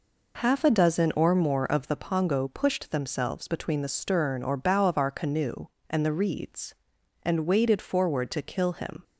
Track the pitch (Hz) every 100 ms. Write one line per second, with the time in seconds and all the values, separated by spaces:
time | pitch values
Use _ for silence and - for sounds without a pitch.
0 | _ _ _ - 240 269 302 208 170 165
1 | 165 - 165 185 156 135 131 147 - 147
2 | - 185 180 139 135 - 285 - - 147
3 | 135 - 123 - - 165 - 147 139 -
4 | - 185 147 131 131 135 180 196 196 156
5 | 135 - 147 151 135 - - _ _ 156
6 | 151 156 202 135 - - - _ _ _
7 | _ _ - 165 156 202 233 202 - 180
8 | 185 139 127 151 - - 180 165 - -
9 | _